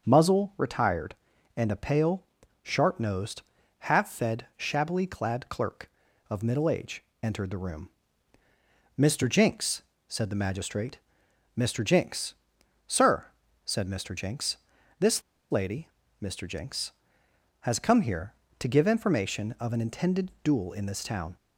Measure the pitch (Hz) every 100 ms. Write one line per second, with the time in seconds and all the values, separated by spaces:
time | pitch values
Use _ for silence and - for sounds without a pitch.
0 | - 143 170 190 202 - 135 - 110 87
1 | - - _ _ _ - 113 104 - 147
2 | 160 185 _ _ - _ - - 165 -
3 | 110 95 101 - _ _ _ _ - 160
4 | 208 - 117 117 - _ - 147 151 180
5 | 185 - 113 120 - - 110 - - _
6 | _ _ _ 104 113 131 160 98 - -
7 | _ _ 113 104 95 95 92 78 92 _
8 | _ _ _ _ _ _ _ _ _ -
9 | 147 - 120 - 214 - - - _ _
10 | _ - 101 101 98 95 - 107 120 -
11 | _ _ _ _ _ - - - 104 175
12 | - - - _ _ _ _ _ _ -
13 | 269 - - _ _ _ - - 95 95
14 | - 95 95 127 - - _ _ _ _
15 | 208 - _ _ _ 123 95 120 165 _
16 | _ _ 98 - 90 78 107 - - _
17 | _ _ _ _ _ _ - 120 - 240
18 | 160 85 - _ _ _ 131 135 175 226
19 | 160 123 98 - 104 - 117 117 113 -
20 | 175 185 185 - 151 135 90 101 101 101
21 | - 104 80 92 _